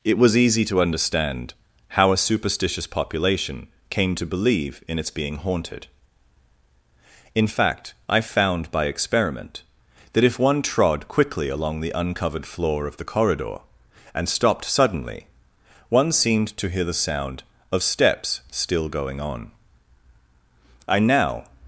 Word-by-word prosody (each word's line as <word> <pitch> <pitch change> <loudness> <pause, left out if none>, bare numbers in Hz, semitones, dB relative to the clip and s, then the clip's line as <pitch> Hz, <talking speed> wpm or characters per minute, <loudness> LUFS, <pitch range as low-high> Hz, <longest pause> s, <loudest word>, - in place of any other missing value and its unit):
It 110 - +2
was 120 -2 +6
easy 115 -2 +5
to 95 -4 +2
understand 80 -6 -1 0.4
how 95 0 +5
a 95 - +2
superstitious 100 0 0
population 90 -9 -2 0.2
came 95 -2 +1
to 85 - -4
believe 90 - -1
in 80 - -4
its 80 - -4
being 75 -2 -5
haunted; 85 +1 -6 1.5
in 110 -1 +4
fact, 110 - -1 0.2
I 110 - +5
found 95 -7 0
by 75 -3 0
experiment 70 - -2 0.5
that 115 - +3
if 125 -1 +4
one 140 +3 +3
trod - - +1
quickly - - 0
along 75 +3 -4
the 80 - -4
uncovered 85 -4 -4
floor 75 -1 -3
of 75 - -11
the - - -10
corridor, - - -1 0.6
and - - -3
stopped - - +2
suddenly, - - 0 0.6
one 130 +7 +4
seemed 110 -7 +3
to 100 -4 -3
hear 90 0 -2
the 85 -2 -2
sound 70 -5 -3 0.3
of - - 0
steps - - +2
still 80 -3 -1
going 70 -2 -6
on. 75 -4 -8 1.4
I 100 - +3
now 130 +6 +3
90 Hz, 140 wpm, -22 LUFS, 75-110 Hz, 1.5 s, was